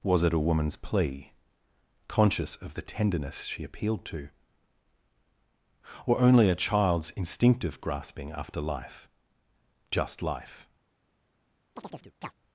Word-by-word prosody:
Was 90 -3 +3
it 85 -1 +3
a 80 - +3
woman's 80 -1 0
plea, 70 +1 -3 0.7
conscious 105 -2 +2
of - - -13
the - - -7
tenderness 90 -10 -2
she - - -5
appealed 110 0 -4
to, 75 -2 -8 1.8
or 120 +1 +2
only 125 -5 +8
a 90 - +2
child's 90 -4 +2
instinctive 120 +7 +2
grasping 70 +1 -6
after 75 -1 -7
life, 75 -4 -7 0.8
just - - -1
life? - - -7
85 Hz, 105 wpm, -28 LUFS, 75-105 Hz, 1.8 s, only